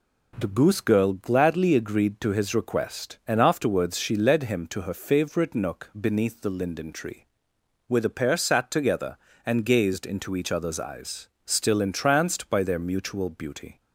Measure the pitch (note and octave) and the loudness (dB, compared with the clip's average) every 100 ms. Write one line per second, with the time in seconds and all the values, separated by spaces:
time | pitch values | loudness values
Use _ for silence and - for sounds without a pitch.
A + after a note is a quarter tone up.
0 | _ _ _ - G#2 G2 D#3 G3 - G2+ | _ _ _ -6 -4 4 4 4 4 4
1 | G2 F#2+ - B2 D3+ E3 F#3 C3+ G#2+ G#2+ | 4 0 0 4 4 4 4 2 2 0
2 | G#2 G#2 A2 G2+ G2+ A2+ - E2+ - - | 0 0 -2 0 0 -2 0 -2 -2 -10
3 | - - - A2 C#3 - A#2+ F#2+ F2 - | -14 -14 -2 4 4 2 0 0 0 -2
4 | - G#2+ A2 D#3 A#2+ F#2 E2+ G#2+ F#2 F2 | -2 2 4 2 0 -6 -6 -8 -6 -10
5 | - C#3+ D3+ F3 E3 A#2 F#2 - - G#2+ | 0 0 0 -2 -2 -2 -4 -4 -16 -4
6 | G#2+ G#2 A2+ - G#2 F#2 F2+ D#2+ D#2+ - | -2 0 -2 -4 -6 -4 -6 -6 -10 -10
7 | - - _ _ _ _ _ _ _ B2 | -12 -14 _ _ _ _ _ _ _ 0
8 | A2 - B2 E3+ - B2+ - D#3+ B2+ E2+ | 0 0 0 0 2 0 0 -2 0 -2
9 | C2+ - _ _ - A#2+ A2 B2 G2 F#2 | -4 -12 _ _ -2 -2 4 4 4 -2
10 | - F#2+ - F#2 F2+ F2 E2 D#2+ D2 B1+ | -6 -8 -4 -6 -2 -2 -2 -6 -8 -12
11 | - - - _ - - - G#2 G2 - | -14 -14 -16 _ -4 -2 0 2 0 0
12 | C#3+ C#3+ F3 - - G#2 F#2 E2+ F2 F#2 | 2 4 2 -4 -2 0 0 -2 -2 -4
13 | - G2 F2+ D#2+ D2+ C#2+ D#2 - _ | -4 -6 -6 -6 -12 -10 -16 -20 _